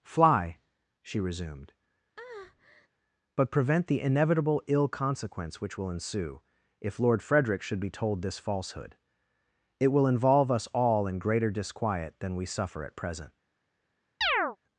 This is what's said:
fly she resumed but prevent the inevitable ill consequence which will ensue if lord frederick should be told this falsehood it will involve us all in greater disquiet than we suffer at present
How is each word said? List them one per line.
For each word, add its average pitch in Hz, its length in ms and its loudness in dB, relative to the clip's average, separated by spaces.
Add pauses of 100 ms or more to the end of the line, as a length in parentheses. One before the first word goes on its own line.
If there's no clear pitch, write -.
fly 127 560 4 (420)
she - 180 -4
resumed 82 540 -6 (1600)
but 135 160 0
prevent 147 360 0
the 135 140 0
inevitable 151 680 2
ill 143 220 2
consequence 113 720 -6
which 101 180 -6
will 95 120 -4
ensue 85 520 -6 (400)
if 101 180 -6
lord 120 220 4
frederick 123 400 2
should 101 180 -4
be 98 100 -4
told 104 320 -4
this 95 180 -6
falsehood 92 560 -8 (840)
it 135 80 4
will 139 200 4
involve 131 440 4
us 113 160 0
all 113 400 2
in 92 120 -4
greater 110 300 0
disquiet 95 680 -4
than 92 160 -4
we 92 100 -4
suffer 85 380 -6
at - 120 -12
present 82 360 -8 (1500)